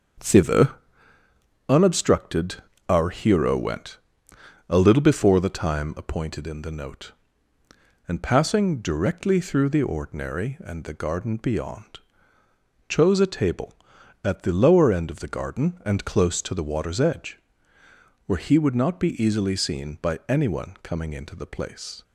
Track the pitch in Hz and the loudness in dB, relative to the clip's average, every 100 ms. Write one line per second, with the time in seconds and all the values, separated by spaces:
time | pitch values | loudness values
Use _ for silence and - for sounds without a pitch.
0 | _ - - 196 165 50 135 - _ _ | _ -12 4 4 6 4 4 0 _ _
1 | _ _ _ _ _ _ - 139 190 175 | _ _ _ _ _ _ 0 4 4 2
2 | - 90 - 82 90 - _ _ - 90 | 2 2 2 -4 -4 -10 _ _ 0 0
3 | 87 - 110 90 64 67 55 53 - - | 0 -2 2 4 2 0 -4 -8 -12 -20
4 | _ _ _ - - _ - 87 92 127 | _ _ _ -20 -20 _ 0 6 8 8
5 | 151 - 104 92 92 - 85 76 76 - | 4 4 4 4 2 -4 -4 -2 -4 -8
6 | - 85 80 - 78 76 78 78 67 - | -8 -6 -6 -8 -10 -10 -10 -10 -12 -14
7 | - _ _ _ _ _ _ _ _ _ | -20 _ _ _ _ _ _ _ _ _
8 | - 87 - 127 160 214 196 139 95 76 | -8 -8 0 0 2 0 0 -2 -4 0
9 | 104 - 196 190 175 143 139 151 131 80 | -2 -2 0 0 0 0 0 0 -2 -4
10 | - 76 67 73 117 131 - 85 76 76 | -6 -8 -8 -6 -6 -8 -12 -12 -10 -8
11 | 78 87 110 110 139 98 67 64 - - | -6 -4 -4 -4 -2 -4 -6 -12 -18 -20
12 | _ _ _ _ _ _ _ _ _ - | _ _ _ _ _ _ _ _ _ 2
13 | 170 196 190 - 92 - - _ _ _ | 4 4 0 0 -2 -2 -10 _ _ _
14 | - _ - 87 104 87 135 180 143 90 | -20 _ -4 -2 -2 4 6 6 6 2
15 | 82 78 76 - 67 - 165 175 - 101 | -4 -8 -10 -8 -8 -2 -4 -2 -2 -2
16 | - 107 87 - - 92 73 76 80 85 | 0 2 2 0 -6 -6 -4 -4 -4 0
17 | 160 - - - _ _ _ _ _ _ | 0 -2 -12 -18 _ _ _ _ _ _
18 | _ _ - 92 - 147 147 123 139 180 | _ _ -6 -4 2 2 2 0 -2 -2
19 | 175 - 110 107 98 95 - 73 71 76 | -4 0 0 0 -2 -2 -4 -6 -8 -6
20 | 85 80 - 139 135 71 - - - 82 | -4 -4 -2 0 0 -4 -8 -16 -8 -6
21 | 80 71 71 85 73 - - - - - | -6 -10 -12 -14 -12 -10 -10 -10 -16 -16
22 | _ | _